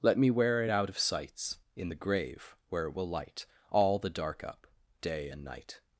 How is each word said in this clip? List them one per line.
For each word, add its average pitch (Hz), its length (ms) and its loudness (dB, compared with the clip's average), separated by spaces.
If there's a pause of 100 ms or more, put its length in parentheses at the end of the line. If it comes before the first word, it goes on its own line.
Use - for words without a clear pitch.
Let 113 160 6
me 131 140 6
wear 120 320 2
it 113 80 2
out 101 200 2
of 98 80 -8
sights, - 600 -4 (180)
In 95 140 -6
the 80 80 -4
grave, 85 600 -4 (140)
where 82 160 -2
it 73 80 -4
will 90 140 -2
light - 380 -6 (240)
All 101 280 6
the 95 120 -2
Dark 78 340 -4
up, - 240 -12 (340)
day 76 280 -4
and 71 160 -10
night." - 360 -12 (200)